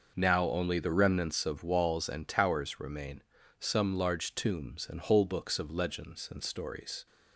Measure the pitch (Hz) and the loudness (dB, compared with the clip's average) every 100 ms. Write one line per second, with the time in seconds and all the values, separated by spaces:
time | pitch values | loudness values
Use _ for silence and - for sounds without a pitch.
0 | _ - 92 90 87 76 90 87 85 85 | _ 0 4 4 4 0 0 0 2 6
1 | 98 92 82 - - 76 85 90 85 82 | 6 6 0 -2 -2 -4 0 2 2 0
2 | - 76 - - 98 78 71 - 69 73 | -4 -6 -2 2 2 2 -4 -8 -8 -8
3 | 71 71 _ _ - _ - 110 101 92 | -8 -12 _ _ -20 _ -2 2 2 2
4 | 92 87 - - 113 87 64 - - 82 | 0 0 -4 -2 -2 -2 -6 -10 -10 -8
5 | - 107 95 90 - - 78 82 87 - | 4 6 6 -2 -4 -4 -2 -2 -2 -4
6 | 80 80 - 78 - - 78 - - - | -12 -12 -10 -8 -6 -6 -8 -8 -10 -12
7 | - _ _ | -14 _ _